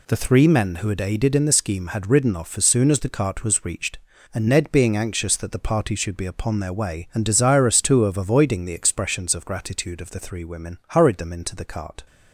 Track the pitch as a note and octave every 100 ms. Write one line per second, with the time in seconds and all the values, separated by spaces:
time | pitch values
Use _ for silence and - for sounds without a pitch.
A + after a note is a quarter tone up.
0 | - A2 - B2+ D#3+ D3 G2 E2+ G#2+ G2
1 | G2 G#2+ C3+ C#3+ D3+ - - F#2+ F2 A2
2 | F#2+ C#3+ C3 F2 E2 - - A#2+ C3+ C#3+
3 | B2+ - G2 - A2 - F2+ F2 - -
4 | _ _ _ B2 A2 C#3+ D3 D3 A#2+ G#2
5 | A2+ - G#2 - G2+ - - A2 - G#2
6 | - F2+ F#2 - A#2 G#2+ F#2 F#2 G2+ D#2+
7 | - A#2 G#2+ G#2 B2 C#3 B2 - - C3+
8 | G#2 F#2 F#2 B2 D3 G2 F2+ E2+ - -
9 | F#2+ - F2+ F2 - F#2 - F#2+ - F2
10 | E2+ F#2 - F2+ E2 E2 E2 F2 _ E3
11 | D#3 F2+ E2+ E2+ E2+ F2 - - D2+ -
12 | - _ _